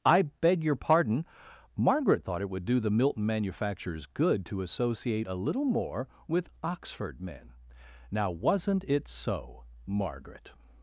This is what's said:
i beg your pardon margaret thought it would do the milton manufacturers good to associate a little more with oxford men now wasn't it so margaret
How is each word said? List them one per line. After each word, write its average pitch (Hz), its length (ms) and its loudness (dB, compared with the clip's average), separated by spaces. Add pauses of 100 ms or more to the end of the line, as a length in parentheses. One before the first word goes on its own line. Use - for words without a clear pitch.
i 175 200 6
beg 165 400 2
your 151 120 2
pardon 156 500 2 (520)
margaret 190 460 4
thought 87 180 -2
it 98 80 -4
would 95 160 -4
do 123 140 2
the 107 100 2
milton 110 360 2
manufacturers 101 840 -2
good 135 400 0
to 95 140 -4
associate 110 640 -2
a 92 100 -6
little 160 300 -2
more 110 420 -2 (200)
with 175 220 -2 (140)
oxford 95 580 -6
men 78 300 -10 (600)
now 104 200 0
wasn't 180 560 0
it 143 200 0
so - 580 -6 (200)
margaret 76 680 -4 (300)